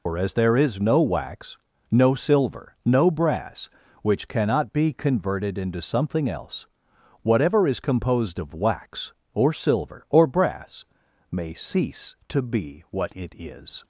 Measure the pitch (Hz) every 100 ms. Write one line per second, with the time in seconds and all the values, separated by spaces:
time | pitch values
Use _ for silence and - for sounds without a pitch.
0 | 87 85 95 - 117 120 147 98 104 131
1 | 117 85 67 - - - _ _ _ 117
2 | 131 135 - 143 123 - - _ 120 131
3 | 175 151 165 113 - - - _ _ _
4 | 104 101 - 117 107 135 127 147 160 -
5 | 143 123 95 98 101 92 95 87 - 117
6 | 151 160 139 78 - - - _ _ _
7 | _ _ 110 113 160 208 170 120 - 123
8 | 123 123 110 87 76 80 107 82 - -
9 | - _ _ 101 139 160 - 113 76 -
10 | _ 151 156 170 165 - - - - _
11 | _ _ _ 90 82 82 - 190 139 -
12 | - _ _ 143 127 113 76 73 - 95
13 | 90 92 87 82 82 64 - -